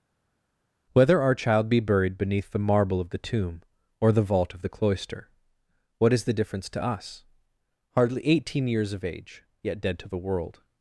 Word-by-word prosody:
Whether 130 +8 +7
our 130 -1 +4
child 110 -3 +2
be 120 0 +4
buried 95 -3 +1
beneath 100 -1 -2
the 110 - -2
marble 100 -2 +2
of 90 -1 -6
the - - -6
tomb 90 -8 -4 0.4
or 110 0 +6
the 110 0 +4
vault 95 -3 0
of 90 - -18
the 100 - -5
cloister, 100 0 -3 0.7
what 115 +2 +5
is 120 -4 +2
the 120 - 0
difference 105 -3 -4
to - - -6
us? - - -6 0.7
Hardly 125 +1 +2
eighteen 145 -4 +1
years 105 -3 -1
of 100 - -8
age, - - -9 0.2
yet 105 - -5
dead 90 -3 -3
to 105 - -14
the 95 - -6
world! 90 -2 -5
105 Hz, 185 wpm, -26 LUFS, 95-120 Hz, 0.7 s, Whether